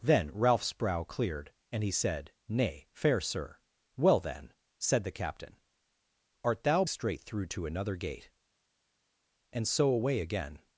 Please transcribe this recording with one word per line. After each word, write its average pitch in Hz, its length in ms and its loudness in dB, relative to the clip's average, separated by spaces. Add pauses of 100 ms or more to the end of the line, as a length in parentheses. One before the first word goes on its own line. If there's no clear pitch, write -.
Then 113 300 4
Ralph's 113 400 2
brow 90 300 0
cleared 82 500 -4 (180)
and 107 120 -2
he 101 80 0
said, 78 400 -2 (180)
"Nay, 104 420 -2
fair 131 300 2
sir." - 380 -6 (360)
"Well 139 240 4
then," 73 360 -8 (240)
said 120 240 0
the 92 80 -6
captain, - 460 -8 (840)
"art 117 200 0
thou 165 240 4
straight - 340 -2
through 101 340 -4
to 87 100 -2
another 95 300 -2
gate, 82 360 -8 (1200)
and 113 160 -4
so 143 200 2
away 123 320 2
again?" 80 400 -4 (180)